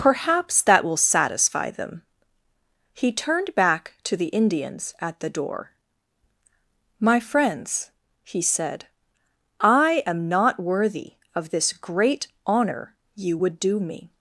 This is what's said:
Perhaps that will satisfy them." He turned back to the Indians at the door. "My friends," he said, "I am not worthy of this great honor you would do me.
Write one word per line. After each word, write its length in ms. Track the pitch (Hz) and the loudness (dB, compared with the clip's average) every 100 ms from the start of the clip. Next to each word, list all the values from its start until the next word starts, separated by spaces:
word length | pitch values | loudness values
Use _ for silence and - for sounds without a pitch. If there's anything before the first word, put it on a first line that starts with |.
Perhaps 600 | 277 262 - 339 349 - | 4 2 0 0 2 2
that 200 | - 190 | 6 4
will 140 | 170 160 | 4 -2
satisfy 720 | - 170 139 - - - - | 0 2 0 0 0 0 -6
them." 320 | - - 170 _ _ _ _ _ _ _ _ _ | -8 -12 -12 _ _ _ _ _ _ _ _ _
He 180 | - 247 | -2 -2
turned 420 | 233 - 339 381 | -2 -2 -2 -2
back 420 | 254 185 160 - _ | 2 2 0 -6 _
to 100 | - | -6
the 140 | 180 170 | -4 -2
Indians 680 | 208 220 165 135 - - - | 2 0 0 -6 -10 -14 -8
at 180 | 170 - | -10 -8
the 100 | 160 | -8
door. 440 | 160 143 - - _ _ _ _ _ _ _ _ _ _ _ _ _ | -6 -6 -8 -12 _ _ _ _ _ _ _ _ _ _ _ _ _
"My 180 | 220 233 | 2 2
friends," 720 | 233 285 269 147 - - - _ _ _ | 2 2 2 -2 -6 -8 -8 _ _ _
he 180 | - 185 | -6 -4
said, 460 | 170 - 160 - - _ _ _ _ _ _ _ | -2 -2 -4 -6 -14 _ _ _ _ _ _ _
"I 440 | 208 254 320 330 - | 4 6 4 2 0
am 220 | 170 165 | -2 0
not 280 | 180 240 - | 2 2 0
worthy 600 | 175 190 214 185 - _ _ | -2 0 0 -4 -12 _ _
of 140 | 175 160 | -6 -4
this 240 | 170 - | -2 -2
great 560 | - - 175 233 - - _ - | -4 -6 2 2 2 -8 _ 0
honor 480 | 220 214 120 117 _ _ - | 0 0 -4 -12 _ _ -8
you 200 | 180 | -4
would 240 | 165 180 170 | 0 -2 0
do 220 | 190 208 | 0 0
me. 320 | 175 - 170 _ | -4 -8 -16 _